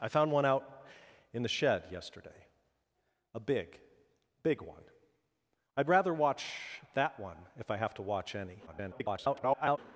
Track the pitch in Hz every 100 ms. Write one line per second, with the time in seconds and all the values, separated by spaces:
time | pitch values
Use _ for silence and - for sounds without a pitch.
0 | - 151 156 147 139 135 - - - -
1 | - - _ 117 120 - 143 95 82 90
2 | - - 80 - - _ _ _ _ _
3 | _ _ _ 113 107 127 85 - - _
4 | _ _ _ _ 160 143 80 - - _
5 | _ _ _ _ _ _ _ - 143 180
6 | 185 160 147 131 - - - - - 135
7 | 151 - 98 82 92 - - 107 110 -
8 | 98 98 - 104 92 90 - - 98 -
9 | - 98 139 139 127 135 143 143 -